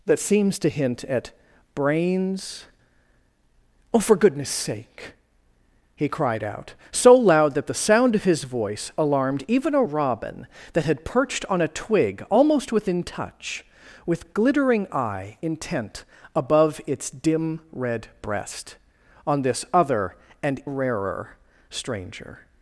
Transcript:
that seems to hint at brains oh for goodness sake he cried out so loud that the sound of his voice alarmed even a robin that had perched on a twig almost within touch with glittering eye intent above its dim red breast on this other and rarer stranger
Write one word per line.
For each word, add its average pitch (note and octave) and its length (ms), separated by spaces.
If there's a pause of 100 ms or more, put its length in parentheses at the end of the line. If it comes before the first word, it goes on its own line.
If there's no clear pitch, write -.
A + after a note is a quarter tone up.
that D#3 140
seems G3 400
to D#3+ 100
hint C3 360
at - 260 (440)
brains F3+ 880 (1300)
oh A#3 60
for G#3 160
goodness C#3+ 340
sake - 640 (840)
he D3 140
cried A2+ 340
out G#2 300 (180)
so - 220
loud D#3 400
that C#3 140
the - 80
sound A3+ 400
of G3 80
his E3 220
voice A2+ 520
alarmed C#3 500
even C#4 280
a C4+ 80
robin C#3 680 (260)
that E3 120
had D#3 200
perched - 440
on F3+ 120
a D#3+ 60
twig A#2+ 640
almost C#4+ 400
within F#3+ 320
touch - 640 (420)
with - 260
glittering B3 600
eye G#2 500
intent D#3 640 (320)
above D3+ 500
its - 240
dim D#3+ 480 (140)
red A#2 340 (140)
breast - 560 (500)
on C#3+ 160
this B2+ 300
other C3 420 (260)
and C#3 220
rarer A#2 680 (420)
stranger - 760 (160)